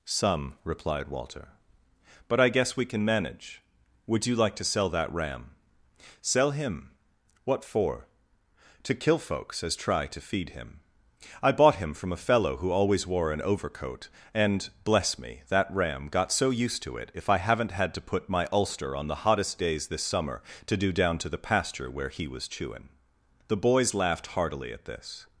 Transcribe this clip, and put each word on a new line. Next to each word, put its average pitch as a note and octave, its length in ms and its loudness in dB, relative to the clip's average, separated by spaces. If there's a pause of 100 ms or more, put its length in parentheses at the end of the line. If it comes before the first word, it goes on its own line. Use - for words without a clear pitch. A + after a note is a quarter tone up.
"Some," D#2 580 0
replied D2 460 -4
Walter. C2 400 -10 (760)
"But A#2 120 2
I B2+ 100 8
guess B2 260 2
we B2+ 100 0
can G#2+ 200 0
manage. G#2+ 560 -2 (460)
Would A2 180 2
you B2 100 2
like A2 200 4
to - 80 -8
sell G2 260 2
that D#2+ 220 0
ram?" C#2 400 -6 (720)
"Sell C3+ 300 2
him? B2+ 400 -6 (520)
What B2+ 200 0
for? D2+ 440 0 (760)
To B2+ 120 0
kill D3+ 240 2
folks - 440 -8
as E2 120 -2
try D#2+ 320 0
to - 120 -12
feed F2+ 320 -6
him? A#1 280 -16 (640)
I C3+ 80 6
bought C#3+ 240 8
him D#2 180 -4
from F2+ 180 -6
a E2+ 60 -2
fellow F#2 400 2
who F2+ 140 -2
always G2 340 4
wore F2+ 260 0
an D2+ 120 -4
overcoat, - 680 -4 (240)
and, G2+ 360 2 (140)
bless G#2 360 2
me, A#1+ 300 -14
that F#2+ 220 2
ram D2+ 360 -2
got F2+ 240 0
so C3 180 2
used A#2+ 340 -2
to B1 140 -8
it A#1 160 -12
if - 160 -6
I G2 80 6
haven't A2 340 0
had F2+ 220 -2
to F2+ 80 -8
put - 280 -4
my F2 220 0
ulster E2 440 0
on D2 120 -4
the D2+ 160 -6
hottest G#2+ 360 2
days E2 280 -2
this - 160 -6
summer D2 380 -4 (240)
to A2 100 0
do G2 160 2
down E2+ 280 2
to E2 100 -6
the D#2+ 80 -4
pasture E2+ 540 -2
where C2+ 180 -6
he D#2+ 180 -8
was B1+ 200 -10
chewin'." - 420 -10 (600)
The G#2+ 80 0
boys B2 360 4
laughed F2+ 340 0
heartily D2 460 -4
at - 120 -16
this. - 420 -14 (120)